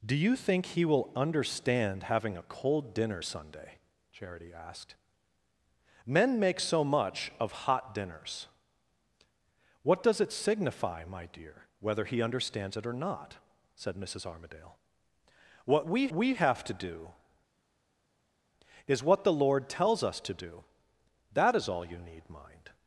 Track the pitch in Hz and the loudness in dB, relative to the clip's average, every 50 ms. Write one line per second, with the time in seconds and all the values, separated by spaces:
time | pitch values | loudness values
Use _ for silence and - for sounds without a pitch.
0 | - 107 131 147 165 220 262 262 - - 190 180 175 - - 165 170 160 151 131 | -2 0 0 2 4 4 2 2 2 2 2 2 0 0 2 2 4 6 6 4
1 | - - - 123 139 160 160 151 120 - - - - 131 123 123 110 101 95 95 | 4 0 0 0 0 2 2 0 0 0 -4 -2 0 2 2 4 2 2 0 -4
2 | - - 117 113 107 110 95 85 - - - - - 131 151 156 143 117 95 107 | -2 0 0 2 2 0 -6 -6 -10 -12 -12 -2 0 2 2 2 0 -2 -2 0
3 | 113 113 101 85 78 - - 87 76 76 76 76 71 - - _ _ _ _ _ | 0 0 0 -4 -6 -8 -8 -10 -12 -12 -16 -16 -16 -18 -20 _ _ _ _ _
4 | _ _ _ - 107 90 87 85 85 85 85 82 82 85 85 - - - - _ | _ _ _ -16 -14 -12 -12 -14 -14 -16 -16 -16 -16 -14 -14 -16 -18 -18 -20 _
5 | _ _ _ _ _ _ _ _ _ _ _ _ _ _ _ _ _ _ _ - | _ _ _ _ _ _ _ _ _ _ _ _ _ _ _ _ _ _ _ -16
6 | _ 117 131 170 220 269 254 226 196 185 175 - - - 175 160 147 139 143 147 | _ 2 4 4 4 4 4 4 2 2 2 0 0 2 2 2 4 4 2 2
7 | 110 92 - - - - - - 117 104 - - - - 131 127 - - 101 104 | 2 0 -4 -6 -10 -10 -4 -4 -4 -4 -4 -4 0 2 2 2 0 -6 -8 -8
8 | 98 90 80 78 - - - - - - _ _ _ _ _ _ _ _ _ _ | -6 -6 -10 -14 -14 -12 -12 -12 -14 -16 _ _ _ _ _ _ _ _ _ _
9 | _ _ _ _ _ _ _ _ _ _ _ _ _ _ _ _ _ 139 180 180 | _ _ _ _ _ _ _ _ _ _ _ _ _ _ _ _ _ 4 4 6
10 | - 233 214 - 202 - - - - 202 220 214 185 131 - - - 95 85 82 | 6 2 4 4 2 0 0 -2 0 0 2 2 0 -2 -2 -2 -4 -4 -4 -8
11 | 82 87 95 90 85 82 - 85 82 76 - - - _ _ _ 98 107 107 107 | -10 -10 -10 -12 -12 -14 -14 -16 -16 -16 -18 -20 -20 _ _ _ -2 0 0 0
12 | 104 - 127 117 113 117 120 127 - - - 113 98 95 - 110 101 120 120 127 | -2 0 0 0 0 0 0 -2 -4 -4 -4 -6 -6 -4 -6 -6 -6 -6 -6 -4
13 | 156 196 185 76 71 - - - _ _ _ _ _ _ _ - - 104 87 95 | -6 -6 -6 -8 -10 -16 -20 -20 _ _ _ _ _ _ _ -8 -8 -8 -6 -6
14 | 98 - - 95 - 92 82 82 82 82 80 78 82 87 - _ _ _ _ _ | -10 -10 -10 -10 -10 -10 -12 -12 -16 -18 -18 -18 -20 -20 -20 _ _ _ _ _
15 | _ _ _ _ _ _ _ _ - - - - _ 120 139 151 - 165 180 254 | _ _ _ _ _ _ _ _ -20 -20 -20 -12 _ 2 4 4 4 2 0 0
16 | 277 262 156 170 233 262 262 - 170 139 120 - - - 104 92 95 90 82 82 | 0 0 0 0 0 0 2 4 4 4 4 2 -4 -10 -8 -6 -6 -8 -8 -10
17 | 80 80 - _ _ _ _ _ _ _ _ _ _ _ _ _ _ _ _ _ | -12 -16 -18 _ _ _ _ _ _ _ _ _ _ _ _ _ _ _ _ _
18 | _ _ _ _ _ _ _ _ _ _ _ _ - _ - - - - 139 117 | _ _ _ _ _ _ _ _ _ _ _ _ -20 _ -20 -16 0 0 0 2
19 | 131 160 196 190 - 208 165 143 139 135 139 139 131 - - - 175 214 226 - | 6 4 4 6 6 2 4 6 4 4 4 2 0 -4 0 2 4 4 4 2
20 | 123 98 85 - - - 92 - 92 85 85 87 - _ _ _ _ _ _ _ | 0 -2 -2 -4 -8 -8 -8 -8 -10 -14 -14 -16 -20 _ _ _ _ _ _ _
21 | _ _ _ _ _ _ - 139 180 240 233 196 - 110 92 87 87 85 87 87 | _ _ _ _ _ _ 0 4 4 4 4 2 0 0 -4 -4 -4 -8 -10 -12
22 | 87 85 82 82 80 - 80 73 73 - - 82 - - - _ _ | -12 -14 -16 -18 -18 -18 -18 -18 -18 -20 -20 -20 -20 -20 -20 _ _